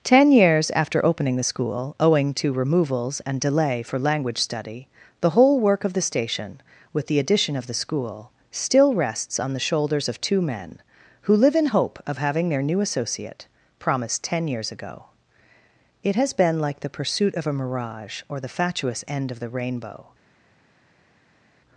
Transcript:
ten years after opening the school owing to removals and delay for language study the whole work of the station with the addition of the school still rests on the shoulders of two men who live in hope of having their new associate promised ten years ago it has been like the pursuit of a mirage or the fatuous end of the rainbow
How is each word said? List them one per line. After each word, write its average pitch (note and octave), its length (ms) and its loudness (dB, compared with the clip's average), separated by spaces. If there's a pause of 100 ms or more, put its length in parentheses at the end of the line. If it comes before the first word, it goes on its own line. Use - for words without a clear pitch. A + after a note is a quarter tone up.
ten C#4+ 280 6
years E3+ 400 6
after - 340 0
opening C#3+ 300 2
the B2+ 80 -2
school B2 580 -4
owing D3+ 360 4
to C#3+ 180 -2
removals C3+ 720 0
and C3+ 160 -4
delay C#3+ 420 0
for C3 160 -4
language C#3 400 -2
study A2+ 480 -8 (320)
the E3+ 120 2
whole C4 280 6
work G3+ 240 2
of G3 80 -2
the F#3 100 0
station A2+ 600 -4 (320)
with D3 140 -2
the D3 120 2
addition D3+ 380 0
of B2 100 -6
the A#2+ 60 -8
school A#2 580 -6 (180)
still C4+ 440 4
rests C3+ 480 -2
on C3 100 -2
the C3+ 80 -4
shoulders D3 480 0
of A#2 140 -6
two G3 200 2
men G#2 360 -6 (460)
who G#3+ 120 4
live B3+ 180 6
in D#4 120 4
hope G#3 400 0
of C#3 140 -6
having D3 300 0
their C#3 120 0
new D#3 180 0
associate - 680 -6 (320)
promised B2+ 440 -2
ten E3 240 -4
years A#2 240 -4
ago G#2+ 340 -14 (1000)
it G3 120 0
has C4+ 160 0
been E3 280 2
like D3 220 -4
the C#3 100 -6
pursuit - 440 -2
of D#3+ 120 -4
a D3 60 -2
mirage B2 760 -6
or C#3+ 100 -6
the B2+ 100 -8
fatuous F3 580 -4
end C#3 240 -4
of A#2 80 -10
the A#2 100 -8
rainbow B2 600 -8 (1700)